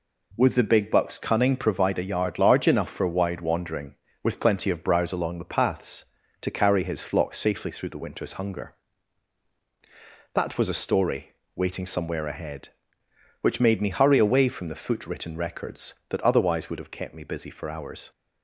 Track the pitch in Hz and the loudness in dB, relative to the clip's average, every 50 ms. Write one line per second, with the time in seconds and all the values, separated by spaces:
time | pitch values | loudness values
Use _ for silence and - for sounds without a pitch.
0 | _ _ _ _ _ _ - - 123 131 - 123 113 101 117 110 101 - - 98 | _ _ _ _ _ _ 2 4 4 6 6 4 4 6 4 4 4 4 2 2
1 | - - - - - - 113 110 123 131 135 - - 110 95 - 95 95 98 - | 4 2 -4 -4 0 0 2 2 2 2 0 2 0 0 2 2 0 0 2 -2
2 | 92 95 95 90 90 92 - - 98 104 123 131 - 170 139 107 92 - - - | -4 -2 -2 -2 -2 -2 0 4 6 6 6 6 4 2 2 2 0 -2 -2 -2
3 | 101 90 85 90 87 87 87 82 85 80 82 87 90 82 82 73 73 67 - _ | -2 0 2 2 2 2 0 -2 -2 -2 -2 -2 -2 -4 -6 -6 -8 -10 -14 _
4 | _ _ _ _ _ 117 - - - 117 98 95 - 98 90 82 - 95 87 87 | _ _ _ _ _ -4 -2 2 2 2 2 2 0 -2 -2 0 2 2 2 2
5 | 90 82 - 87 85 82 87 85 85 _ - - 127 117 82 - - - - - | 2 0 -2 -2 -4 -4 -4 -8 -10 _ -2 0 0 0 -2 -6 -6 -6 -6 -6
6 | - _ _ _ _ _ _ _ - - - - 107 101 101 98 85 92 82 71 | -8 _ _ _ _ _ _ _ -6 -6 0 2 4 4 4 2 0 -2 -4 -6
7 | - - - 95 - - - - - 107 101 - - 87 - - - 87 - 76 | -4 0 0 0 0 0 -2 0 0 0 0 0 -6 -8 -8 -6 -8 -8 -8 -8
8 | 73 78 80 - 80 - - - 98 101 92 73 62 - _ _ _ _ _ _ | -10 -10 -10 -8 -8 -6 -6 -6 -6 -6 -6 -8 -10 -12 _ _ _ _ _ _
9 | _ _ _ _ _ _ _ _ _ _ _ _ _ _ _ _ - _ _ - | _ _ _ _ _ _ _ _ _ _ _ _ _ _ _ _ -20 _ _ -20
10 | - - - - _ _ _ - - - - - 113 92 85 - - - 107 98 | -20 -20 -20 -20 _ _ _ -2 -2 0 -2 -2 0 2 2 0 2 2 2 2
11 | 95 82 69 69 - _ _ _ _ _ _ 87 92 90 - - 92 - - 87 | 2 0 -2 -6 -8 _ _ _ _ _ _ -2 -2 -2 -2 -2 -2 -2 -2 -2
12 | 85 82 85 80 78 76 73 - 85 76 71 69 - - _ _ _ _ _ _ | -2 -2 -4 -4 -4 -6 -8 -8 -8 -10 -10 -10 -14 -18 _ _ _ _ _ _
13 | _ _ _ _ _ _ _ _ - 123 - - 123 113 113 92 104 101 90 - | _ _ _ _ _ _ _ _ -2 0 2 4 4 4 4 4 0 -4 2 2
14 | 135 147 143 120 110 104 120 135 135 127 - - 92 82 78 - - - 117 - | 4 4 6 4 4 4 4 2 2 0 -2 -4 -6 -8 -8 -8 -2 -2 -2 -2
15 | - 82 87 76 - 85 80 80 85 85 - - - - - - - - - _ | -2 -8 -8 -6 -6 -8 -6 -6 -6 -6 -6 -8 -10 -10 -8 -6 -8 -8 -8 _
16 | _ _ - - - 117 127 123 95 87 82 82 - - 85 - 80 - - - | _ _ -6 0 2 4 4 4 4 4 0 0 -2 -6 -8 -10 -10 -14 -10 -10
17 | 82 - - 78 78 - 78 73 - 71 - - - 78 78 80 73 67 69 - | -10 -10 -10 -14 -8 -8 -8 -6 -6 -10 -10 -10 -8 -8 -8 -8 -8 -10 -10 -12
18 | - - _ _ _ _ _ _ | -14 -14 _ _ _ _ _ _